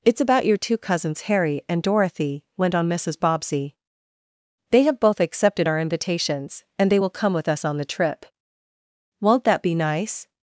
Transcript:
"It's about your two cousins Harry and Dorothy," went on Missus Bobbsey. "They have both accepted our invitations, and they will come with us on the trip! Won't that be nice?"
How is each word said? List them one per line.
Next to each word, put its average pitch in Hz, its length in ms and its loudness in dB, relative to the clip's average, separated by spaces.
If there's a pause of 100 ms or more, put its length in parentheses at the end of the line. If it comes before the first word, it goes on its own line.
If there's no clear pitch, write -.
"It's 233 180 2
about 262 260 2
your 208 100 2
two 226 220 -2
cousins 165 420 -4
Harry 170 480 0
and 170 140 -2
Dorothy," 170 600 -2 (140)
went 185 160 0
on 170 140 0
Missus 170 280 -4
Bobbsey. 156 600 -2 (960)
"They 240 100 6
have 277 180 2
both 214 200 4
accepted 180 500 0
our 156 120 0
invitations, 160 840 -4 (140)
and 196 120 4
they 196 120 4
will 190 100 0
come 196 240 -2
with 165 160 -2
us 151 160 -2
on 147 140 -2
the 147 60 -4
trip! - 420 -4 (960)
Won't 226 240 2
that - 180 2
be 175 100 0
nice?" 165 540 -4 (200)